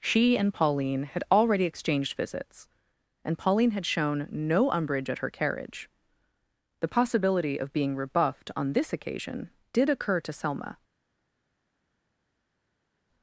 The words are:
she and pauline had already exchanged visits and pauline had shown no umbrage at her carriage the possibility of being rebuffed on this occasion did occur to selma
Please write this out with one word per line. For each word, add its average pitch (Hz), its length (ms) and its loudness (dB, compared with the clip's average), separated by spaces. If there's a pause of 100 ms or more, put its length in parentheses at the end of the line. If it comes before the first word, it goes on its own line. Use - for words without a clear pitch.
she 240 360 4
and 202 160 2
pauline 139 520 0
had 147 260 -6
already 208 360 6
exchanged 143 500 -2
visits - 520 -8 (560)
and 165 140 -2
pauline 214 340 2
had 202 140 -4
shown 147 440 -2
no 160 420 2
umbrage 139 380 -2
at 135 100 -4
her 117 100 -4
carriage - 600 -6 (920)
the 160 80 -2
possibility 190 680 2
of 143 160 -6
being 139 200 0
rebuffed 135 600 0
on 139 160 -2
this 285 220 0
occasion - 560 -8 (220)
did 262 160 2
occur 202 320 -2
to 156 120 -8
selma - 460 -6 (2500)